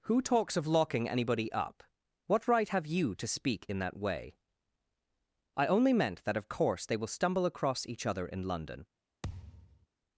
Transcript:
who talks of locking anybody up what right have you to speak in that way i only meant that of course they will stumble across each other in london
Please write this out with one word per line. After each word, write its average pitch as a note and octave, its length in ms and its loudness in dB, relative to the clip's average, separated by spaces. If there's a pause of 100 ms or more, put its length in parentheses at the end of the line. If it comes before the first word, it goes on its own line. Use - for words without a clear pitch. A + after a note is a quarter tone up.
who A#3+ 160 4
talks A3+ 360 2
of D#3 80 0
locking D3+ 420 2
anybody A2+ 460 0
up - 300 -6 (440)
what G#3+ 200 2
right A#3 220 4
have E3+ 180 -2
you D#3 280 0
to A2+ 120 -6
speak - 400 -4
in F#2+ 120 -4
that F#2 180 -4
way F2 400 -4 (1200)
i C#3+ 100 2
only B3+ 240 4
meant C3 320 2
that G#2+ 140 0
of G2+ 100 -6
course A#2 380 0
they A#2+ 100 0
will A2 100 -4
stumble F3+ 400 0
across C#3+ 400 -2
each A#2+ 200 -8
other F#2 200 -2
in F#2 180 -6
london D#2+ 420 -6 (1300)